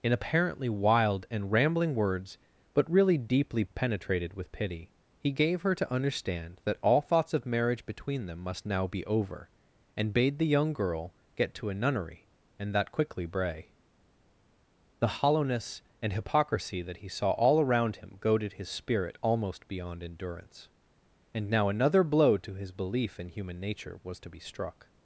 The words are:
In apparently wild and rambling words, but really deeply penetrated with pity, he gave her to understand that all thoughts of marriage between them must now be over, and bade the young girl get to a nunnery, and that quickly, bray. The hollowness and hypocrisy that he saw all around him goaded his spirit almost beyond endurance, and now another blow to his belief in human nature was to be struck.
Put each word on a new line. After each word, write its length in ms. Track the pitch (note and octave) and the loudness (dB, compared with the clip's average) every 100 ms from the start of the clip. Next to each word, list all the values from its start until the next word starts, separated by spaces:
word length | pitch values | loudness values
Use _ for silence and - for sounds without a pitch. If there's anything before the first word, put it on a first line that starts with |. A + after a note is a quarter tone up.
In 80 | B2 | 0
apparently 580 | A#2+ - E3 F3 D3 B2+ | 0 0 0 0 -2 -4
wild 560 | G#2 G2+ A#2 A2 G2 - | 2 4 6 4 2 -4
and 220 | A2 G2 | -6 2
rambling 420 | A2 D3 E3 E3 | 4 4 2 0
words, 440 | B2 G2+ F#2 F#2+ - _ _ _ | 2 0 0 -6 -18 _ _ _
but 160 | - C#3+ | 0 4
really 280 | F3+ G3 E3 | 4 6 2
deeply 460 | A#2 B2+ C#3+ A#2 | 4 2 2 0
penetrated 720 | G#2 - B2+ G#2 - F2+ E2+ | -2 -2 -2 -2 0 -2 -2
with 180 | F#2+ F2 | -6 -10
pity, 420 | - G2+ E2+ D#2+ _ _ _ | -4 -4 -4 -12 _ _ _
he 140 | C#3 | -4
gave 300 | C#3 D3+ F3 | 0 0 0
her 140 | G3 | -2
to 180 | F3+ - | -2 -2
understand 680 | B2+ C#3 - - E2+ E2 F2 | 0 -2 -2 -4 -6 -8 -6
that 160 | - - | -4 0
all 200 | G2+ C3 | 4 2
thoughts 320 | - E3 D#3+ | 4 0 2
of 120 | D3 | -4
marriage 400 | A#2+ A#2 A#2+ A#2+ | 0 0 0 -2
between 400 | - - - C#3 | -6 -10 -6 -6
them 140 | F#2 E2+ | -6 -8
must 260 | F2+ F#2 | -6 -6
now 220 | G#2 G2 F#2+ | -2 0 0
be 180 | F#2+ | -4
over, 460 | - A2 G2 E2+ - _ _ _ _ | 0 0 0 -8 -14 _ _ _ _
and 180 | - A2 | -4 0
bade 260 | A2+ C3 C#3+ | 2 2 2
the 80 | D#3+ | 2
young 260 | C#3+ D#3 | 2 2
girl 400 | D3 F#2+ E2 E2+ _ _ | 0 0 -2 -6 _ _
get 180 | - A2+ | -2 -2
to 160 | - G#2+ | -2 -6
a 60 | |
nunnery, 520 | G2 B2 B2+ D#2+ - _ _ _ - | 0 0 0 -4 -12 _ _ _ -10
and 160 | G2+ | -2
that 180 | G2+ - | -2 0
quickly, 360 | - D#3 - F2 | -2 -2 -2 -4
bray. 480 | F#2+ F2+ D#2+ - _ _ _ _ _ _ _ _ _ _ _ _ _ | -2 -2 -4 -14 _ _ _ _ _ _ _ _ _ _ _ _ _
The 220 | A#2 - | -2 2
hollowness 600 | C#3+ D#3 C#3 A#2+ - - _ _ | 2 2 0 -2 -6 -16 _ _
and 120 | G#2+ | -4
hypocrisy 680 | F#2+ - D3+ D3+ A2 - F#2 | -4 0 2 2 -2 -4 -8
that 160 | F2 F2 | -8 -10
he 100 | G2 | -12
saw 240 | - G2 | -2 0
all 300 | - A#2+ D#3 | 4 4 4
around 360 | C3+ A#2+ A#2 - | 4 2 2 -2
him 200 | - F#2+ | -14 -4
goaded 340 | A2 A2 G#2 | 2 2 0
his 160 | - F#2+ | -8 -10
spirit 480 | - - A2 F2 - | -10 -2 -2 -2 -2
almost 460 | A2+ A#2 G2+ - - | 0 0 -2 -6 -8
beyond 340 | F#2 F2 E2+ | -8 -6 -8
endurance, 680 | E2+ E2+ F#2 E2+ F2 - - _ _ _ _ _ _ | -10 -8 -8 -8 -14 -20 -20 _ _ _ _ _ _
and 180 | A2+ G#2 | -6 0
now 200 | A2+ G2+ | 2 2
another 340 | G#2 C3+ F#3+ | 2 4 4
blow 340 | E3 D3+ C#3+ G2+ | 4 6 6 4
to 180 | - | 0
his 160 | F#2+ F#2+ | -10 -10
belief 480 | F#2 F#2 A#2+ A2+ - | -6 -2 -2 -2 -6
in 100 | F2+ | -10
human 300 | G#2+ F#2 F2 | -8 -8 -6
nature 400 | G2 G#2+ F#2 F#2 | -6 -6 -10 -12
was 160 | F2+ F2+ | -12 -12
to 80 | F2 | -14
be 100 | E2 | -16
struck. 520 | - - F2 - - _ | -14 -8 -8 -10 -20 _